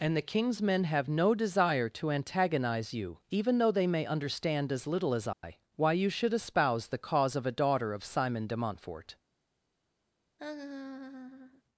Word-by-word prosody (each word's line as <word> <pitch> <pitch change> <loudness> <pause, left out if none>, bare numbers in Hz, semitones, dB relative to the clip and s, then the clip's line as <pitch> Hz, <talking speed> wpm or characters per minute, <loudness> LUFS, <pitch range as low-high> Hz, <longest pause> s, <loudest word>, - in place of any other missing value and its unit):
"And 155 +1 +1
the 150 - -2
King's 220 0 0
men 190 -2 +3
have 145 -4 0
no 170 +9 +4
desire 180 - +2
to 155 +7 -5
antagonize 140 - 0
you, 95 -8 -7
even 240 +6 +2
though 225 -1 +5
they 195 -3 +2
may 165 -4 0
understand 145 0 -2
as 130 0 -4
little 175 -3 0
as 115 -3 -2
I - - -9 0.2
why 155 +1 +3
you 190 +4 +2
should 235 +4 0
espouse 120 - +1
the - - -5
cause 140 -4 +1
of 140 -3 -3
a 130 - 0
daughter 135 -5 +1
of 105 - -9
Simon 120 -4 -2
de 115 - -5
Montfort." 115 -4 -7
150 Hz, 165 wpm, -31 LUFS, 125-185 Hz, 0.2 s, though